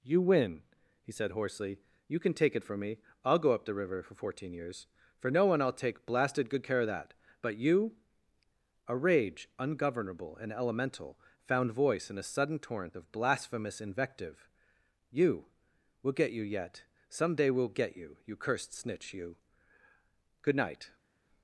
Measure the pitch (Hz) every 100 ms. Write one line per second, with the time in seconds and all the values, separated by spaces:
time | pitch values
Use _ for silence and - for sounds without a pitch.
0 | 123 175 180 185 107 80 _ _ _ _
1 | - - 104 101 101 - 101 101 _ _
2 | _ 160 185 156 151 117 - 101 104 113
3 | _ _ 127 165 156 113 - 101 95 92
4 | - 104 104 - 92 87 85 - - _
5 | _ _ 127 156 202 160 131 - 127 104
6 | - 123 139 147 117 139 - 131 110 92
7 | - - _ _ 117 107 135 180 220 220
8 | _ _ _ _ _ _ _ _ - 127
9 | 170 165 101 - - - 131 151 143 120
10 | 98 87 85 82 107 110 123 113 131 -
11 | 71 - _ _ - 127 123 113 143 98
12 | - 101 - - 143 156 - 113 87 92
13 | 80 107 123 135 - 117 107 - 107 95
14 | 131 - 85 76 _ _ _ _ _ _
15 | _ 127 175 90 - _ _ _ _ _
16 | 135 135 143 113 104 101 87 - - _
17 | _ - 165 151 139 127 120 - 107 90
18 | 80 73 - 104 - - - - 120 92
19 | - 98 87 85 _ _ _ _ _ _
20 | _ _ _ _ - 139 98 - - _
21 | _ _ _ _